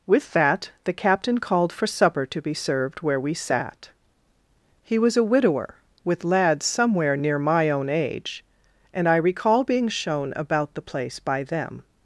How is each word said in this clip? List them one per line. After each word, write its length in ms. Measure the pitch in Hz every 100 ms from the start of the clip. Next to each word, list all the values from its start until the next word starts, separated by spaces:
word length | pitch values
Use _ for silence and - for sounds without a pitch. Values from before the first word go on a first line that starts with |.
| -
With 260 | 240 -
that 380 | 180 147 196 - _
the 100 | -
Captain 440 | 180 202 190 - 240
called 320 | - 180 175
for 160 | - 220
supper 380 | - 180 151
to 160 | 135 160
be 120 | 151
served 480 | 151 - 135 131 -
where 180 | 156 139
we 140 | 139
sat. 560 | 165 - 135 131 _ - _ _ _ _ _ _ _ _ _
He 140 | _ 226
was 180 | 233
a 80 | 233
widower, 520 | 220 254 247 135 - - _ _
with 200 | 175 170
lads 420 | 170 185 180 147
somewhere 500 | - - 240 185 151
near 240 | 139 147 147
my 300 | 147 165 156
own 200 | 143 139
age, 540 | 156 147 - - - _ _ _ _ _
and 140 | - 170
I 80 |
recall 480 | 165 170 180 220 226
being 240 | 269 254 226
shown 440 | - - 151 139
about 380 | - 151 156 147
the 80 | -
place 380 | - 143 127 -
by 240 | - 135
them. 400 | 135 165 131 120 _ _